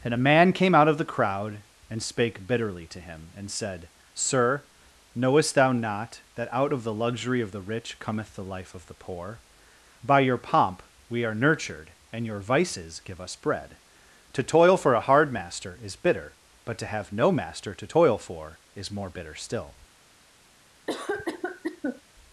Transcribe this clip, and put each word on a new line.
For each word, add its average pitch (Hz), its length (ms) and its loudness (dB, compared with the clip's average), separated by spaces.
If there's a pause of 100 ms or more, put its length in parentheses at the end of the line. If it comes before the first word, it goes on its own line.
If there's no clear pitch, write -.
And 120 100 -2
a 123 120 0
man 165 280 8
came 185 220 4
out 151 120 10
of 156 100 4
the 156 80 -2
crowd 104 540 -2 (300)
and 113 120 -6
spake 110 460 -2
bitterly 104 400 -4
to - 120 -16
him, 82 360 -16
and 98 160 -12
said, 92 380 -8 (240)
'Sir, 131 500 0 (500)
knowest 131 420 2
thou 131 160 6
not 113 500 -4 (140)
that 117 180 -6
out 139 180 0
of 131 120 -4
the 110 100 -4
luxury 120 480 -2
of 104 100 -6
the 104 100 -10
rich 110 380 -10
cometh 110 360 -8
the 104 80 -12
life 92 300 -12
of 90 120 -18
the - 80 -20
poor? 95 480 -12 (600)
By 139 180 6
your 127 160 2
pomp 113 460 0 (260)
we 117 160 -2
are 110 100 -4
nurtured, 110 560 -2 (220)
and 117 120 -6
your 107 140 -6
vices 101 600 -2
give 87 180 -16
us 90 160 -12
bread. 117 420 -6 (560)
To 135 100 -2
toil 170 340 6
for 147 160 2
a 110 80 2
hard 139 320 6
master 90 500 -10
is 101 140 -10
bitter, 127 400 -2 (260)
but - 140 -8
to - 80 -8
have 104 260 -8
no 113 200 2
master 101 440 -6
to 101 120 -16
toil 139 340 4
for 80 400 -12 (160)
is 101 160 -10
more 101 180 -6
bitter 82 260 -14
still. 87 420 -10 (2500)